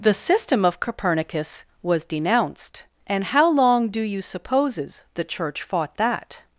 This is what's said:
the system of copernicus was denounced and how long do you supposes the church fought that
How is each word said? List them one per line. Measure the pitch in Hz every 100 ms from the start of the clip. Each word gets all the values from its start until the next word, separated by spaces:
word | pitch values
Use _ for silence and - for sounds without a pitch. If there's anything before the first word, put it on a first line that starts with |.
the | 214
system | 202 - 359 - 226
of | 185 -
copernicus | - - 185 160 156 160 156 - - _
was | 175 170
denounced | - 156 165 233 180 - - - - _ -
and | 196 190
how | 269 330
long | 294 254 247 226
do | 220
you | 220 196
supposes | - 175 - 262 285 202 139 - _ -
the | 165
church | - 160 -
fought | - 180 151 -
that | 226 220 - - _